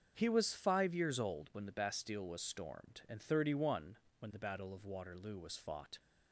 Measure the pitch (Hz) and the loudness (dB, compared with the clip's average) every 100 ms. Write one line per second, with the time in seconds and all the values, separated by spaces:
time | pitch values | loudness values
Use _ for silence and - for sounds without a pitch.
0 | _ - 233 226 214 - 202 190 190 170 | _ 2 6 6 4 2 4 6 4 4
1 | 165 127 104 78 76 104 101 101 101 - | 2 2 0 0 -6 -8 -6 0 0 0
2 | - 104 92 85 - - 80 - - - | -4 -4 -2 -4 -4 -4 -6 -8 -12 -18
3 | - 110 - 156 147 143 151 101 78 107 | -12 -12 2 4 4 4 2 0 -4 -16
4 | _ _ 107 101 104 98 95 95 98 95 | _ _ -10 -6 -4 -4 -6 -8 -8 -8
5 | 90 87 107 98 82 - - 76 73 - | -8 -8 -8 -8 -8 -8 -6 -6 -8 -18
6 | _ _ _ | _ _ _